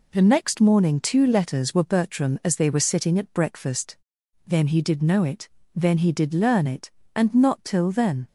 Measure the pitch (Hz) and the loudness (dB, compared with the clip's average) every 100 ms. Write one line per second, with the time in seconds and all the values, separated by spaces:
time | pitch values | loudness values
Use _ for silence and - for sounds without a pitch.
0 | _ 185 190 294 - - 214 214 170 147 | _ 2 4 4 0 2 4 4 2 0
1 | - 262 269 220 175 135 131 180 165 190 | 0 0 2 2 0 -4 -2 -2 0 -2
2 | 170 - 139 139 180 - 151 147 - 175 | -2 -4 -4 -2 -4 -2 0 0 -2 -2
3 | 170 180 208 - 160 - 135 127 - - | 0 -2 -2 -4 -4 -4 -8 -6 -10 -18
4 | _ _ _ _ - 165 143 160 156 147 | _ _ _ _ -4 -2 0 0 -2 -2
5 | 156 202 156 - - - _ 180 170 170 | 0 0 -2 -6 -16 -20 _ -4 0 2
6 | 175 156 151 160 226 226 139 131 - _ | 0 0 -2 0 0 0 -2 -6 -12 _
7 | - - 226 247 269 - - 185 175 196 | -10 -2 0 2 2 0 -4 -2 0 0
8 | 226 135 123 | -2 -4 -6